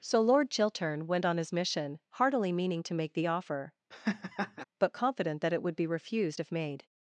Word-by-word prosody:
So 235 - +4
Lord 255 +5 +6
Chiltern 165 -9 0
went 180 +2 +1
on 170 -1 +3
his 165 +1 -3
mission, 160 -4 -1
heartily 250 -7 +3
meaning 175 -1 0
to 170 - -4
make 155 -2 -2
the 165 +1 +1
offer, 155 -4 -3 1.0
but 195 -2 +4
confident 190 - -1
that 165 0 +2
it 170 - +2
would 175 -2 -2
be 170 -1 0
refused 165 0 -1
if 165 0 -6
made. 155 -4 -4
170 Hz, 185 wpm, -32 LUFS, 160-195 Hz, 1.0 s, Lord